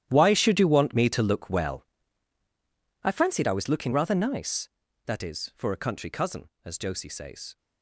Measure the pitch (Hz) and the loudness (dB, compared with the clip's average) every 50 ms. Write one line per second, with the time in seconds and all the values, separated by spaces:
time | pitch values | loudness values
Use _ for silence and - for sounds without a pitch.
0 | _ _ 131 143 165 202 208 - - 226 202 196 196 165 151 143 143 - - 120 | _ _ 4 6 6 6 4 4 4 2 4 6 4 6 6 4 4 4 2 2
1 | 120 120 - - 113 101 104 - - - 95 90 82 71 67 67 _ _ _ _ | 2 2 2 2 2 2 0 0 -2 -2 -2 0 0 -2 -4 -8 _ _ _ _
2 | _ _ _ _ _ _ _ _ _ _ _ _ _ _ _ _ _ _ _ _ | _ _ _ _ _ _ _ _ _ _ _ _ _ _ _ _ _ _ _ _
3 | - 190 - - 320 370 - - 151 110 98 98 - - 151 - - 131 120 143 | -4 -4 0 2 0 0 2 0 0 0 0 -2 0 -2 -2 -2 0 0 0 0
4 | 160 - 208 180 202 262 277 - - - - - - _ _ _ _ _ _ _ | 0 2 0 0 0 -2 -4 -6 -6 -6 -8 -8 -8 _ _ _ _ _ _ _
5 | _ - 110 - 98 85 78 - - - _ _ - 110 95 - - - 107 - | _ -8 -6 -6 -6 -8 -8 -10 -12 -12 _ _ -4 -4 -4 -2 -4 -6 -6 -6
6 | - 82 - - - - - 85 - - _ _ _ 90 82 - - 95 92 - | -10 -10 -6 -6 -6 -6 -6 -12 -14 -16 _ _ _ -14 -10 -6 -6 -6 -6 -6
7 | - 76 - - 76 69 - - - - - _ _ _ _ _ | -10 -12 -14 -14 -14 -14 -14 -16 -18 -18 -18 _ _ _ _ _